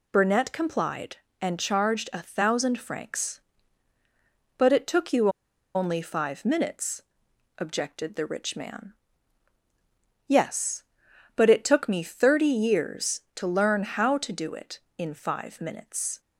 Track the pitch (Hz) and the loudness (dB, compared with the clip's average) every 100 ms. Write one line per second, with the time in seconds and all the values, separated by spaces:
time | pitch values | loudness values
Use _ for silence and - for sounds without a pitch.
0 | _ 202 190 202 254 - 320 233 156 135 | _ 2 4 2 0 -4 -2 0 -2 -4
1 | - - _ _ 185 175 - 196 214 220 | -12 -16 _ _ -4 -4 0 2 2 0
2 | - 170 - - 208 240 254 240 - - | -6 -10 -8 0 2 2 0 -2 -6 -12
3 | - - - - _ _ _ _ _ _ | -8 -6 -6 -10 _ _ _ _ _ _
4 | _ _ _ _ _ - 254 269 - 339 | _ _ _ _ _ 2 4 4 2 -2
5 | 320 247 208 - _ _ _ 190 185 170 | 0 2 2 0 _ _ _ -2 -2 -2
6 | 165 170 147 139 214 330 - - - - | -4 -4 -4 -2 0 0 -2 -4 -8 -10
7 | _ _ _ _ _ - 156 156 147 - | _ _ _ _ _ -10 -6 -4 -6 -8
8 | 160 - 156 156 - - - - 196 _ | -8 -6 -6 -6 -8 -10 -10 -12 -18 _
9 | _ _ _ _ _ _ _ _ _ _ | _ _ _ _ _ _ _ _ _ _
10 | _ _ _ 269 147 - - - _ _ | _ _ _ 2 2 -4 -6 -8 _ _
11 | _ - _ - 226 226 - 285 - 185 | _ -20 _ 4 6 6 6 2 2 -4
12 | 160 - 247 302 302 240 226 190 143 - | -4 2 4 4 2 2 2 2 0 -6
13 | - - _ - 185 180 208 208 196 - | -6 -6 _ -6 -2 2 2 2 -2 0
14 | 226 277 277 - 156 - - - _ - | 0 0 -2 -6 -8 -8 -14 -18 _ -8
15 | 165 151 - 147 - - 165 - - - | -8 -6 -6 -6 -8 -10 -10 -10 -12 -8
16 | - - _ | -8 -10 _